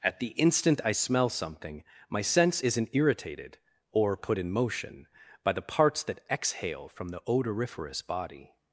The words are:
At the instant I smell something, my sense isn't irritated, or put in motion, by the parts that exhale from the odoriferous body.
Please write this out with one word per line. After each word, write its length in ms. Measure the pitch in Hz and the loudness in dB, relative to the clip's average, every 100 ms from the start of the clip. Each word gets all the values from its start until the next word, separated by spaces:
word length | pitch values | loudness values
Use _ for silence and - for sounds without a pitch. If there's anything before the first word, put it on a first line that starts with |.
At 160 | 95 - | -2 -4
the 100 | 120 | -6
instant 520 | - 160 160 165 143 | 4 4 6 2 2
I 100 | 113 | 2
smell 360 | 104 - 127 123 | 0 2 2 2
something, 540 | - 80 78 80 76 - - _ | 0 -6 -8 -12 -12 -16 -20 _
my 120 | 104 | -4
sense 400 | 101 175 175 - | 2 4 4 4
isn't 300 | 123 117 113 | 0 0 0
irritated, 640 | 135 151 120 85 71 67 - _ _ _ | 2 2 0 -6 -10 -14 -18 _ _ _
or 240 | 110 104 | 2 2
put 240 | 98 - 104 | 0 -2 -2
in 120 | 87 | 0
motion, 560 | 101 123 - - - - _ - - | 0 -2 -4 -10 -14 -20 _ -20 -2
by 100 | 98 | -2
the 80 | 92 | -2
parts 420 | - - 151 - | -4 4 4 4
that 200 | - 98 - | -6 -8 -6
exhale 580 | - - - 87 71 71 | -4 -4 -4 -6 -6 -12
from 220 | - 90 | -10 -10
the 120 | 87 - | -8 -2
odoriferous 720 | 123 117 104 120 - 76 67 | 0 0 -4 -6 -8 -10 -10
body. 540 | - 90 90 71 69 _ _ | -6 -6 -6 -12 -20 _ _